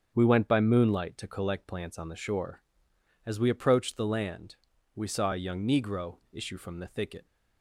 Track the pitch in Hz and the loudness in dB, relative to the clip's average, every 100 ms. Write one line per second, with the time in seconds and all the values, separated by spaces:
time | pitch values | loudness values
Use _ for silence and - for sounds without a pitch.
0 | _ 117 117 117 107 110 107 120 117 98 | _ 4 6 6 4 4 6 6 4 2
1 | 85 - - - 98 98 - 90 85 - | -4 -10 -12 -4 -4 -4 -8 -10 -10 -10
2 | 82 82 - 101 87 90 _ _ _ _ | -12 -10 -4 -4 -4 -12 _ _ _ _
3 | _ _ - 104 120 117 139 127 - - | _ _ -8 0 0 2 4 4 2 -4
4 | 107 110 101 85 101 - _ _ _ - | -2 -2 -4 -8 -16 -20 _ _ _ -8
5 | 107 - 101 92 92 90 107 139 107 98 | -6 -2 0 -2 -4 -4 0 0 0 -6
6 | 87 - _ - - 92 - 85 90 - | -8 -12 _ -12 -10 -10 -12 -12 -10 -6
7 | 101 87 _ _ _ _ | -8 -8 _ _ _ _